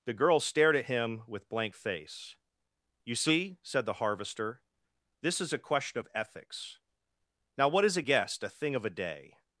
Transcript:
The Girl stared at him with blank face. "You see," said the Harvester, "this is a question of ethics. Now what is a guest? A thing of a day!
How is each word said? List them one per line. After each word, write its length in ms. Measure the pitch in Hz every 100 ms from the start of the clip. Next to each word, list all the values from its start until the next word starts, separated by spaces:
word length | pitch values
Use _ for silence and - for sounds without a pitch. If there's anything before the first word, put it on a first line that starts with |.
The 80 | -
Girl 240 | 110 156 156
stared 360 | - 151 156
at 120 | 143 123
him 360 | 123 117 113 113
with 220 | 104 _
blank 260 | 113 110
face. 600 | - 110 87 78 - - - _ _ _ _ _ _
"You 80 | -
see," 460 | 117 156 160 190 180
said 240 | - 139
the 160 | 110 -
Harvester, 640 | 107 101 101 - 107 123 _ _ _ _ _ _
"this 180 | 156 175
is 140 | 175
a 60 | 147
question 400 | - 139 - 120
of 100 | -
ethics. 640 | 110 110 80 - - - - _ _ _ _ _ _ _ -
Now 100 | 139
what 160 | 180
is 140 | 208 180
a 40 |
guest? 440 | 135 131 98 -
A 80 | 101
thing 240 | - 147
of 100 | 131
a 60 | 107
day! 480 | 90 87 73 67 _ _ _